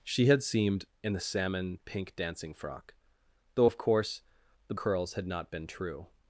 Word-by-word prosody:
She 125 Hz, -, +3 dB
had 140 Hz, 0 st, +8 dB
seemed 100 Hz, -7 st, +2 dB, 0.2 s
in 105 Hz, -1 st, 0 dB
the 95 Hz, -, -2 dB
salmon 95 Hz, -1 st, -2 dB
pink 100 Hz, -4 st, -7 dB
dancing 85 Hz, -2 st, -5 dB
frock, -, -, -11 dB, 0.6 s
though 120 Hz, -, +8 dB
of 120 Hz, -, +6 dB
course 110 Hz, -1 st, +2 dB, 0.5 s
the -, -, -4 dB
curls 90 Hz, -2 st, -1 dB
had 100 Hz, -3 st, -5 dB
not 85 Hz, -3 st, -5 dB
been 80 Hz, -2 st, -7 dB
true. -, -, -8 dB
95 Hz, 170 wpm, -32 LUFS, 90-110 Hz, 0.6 s, had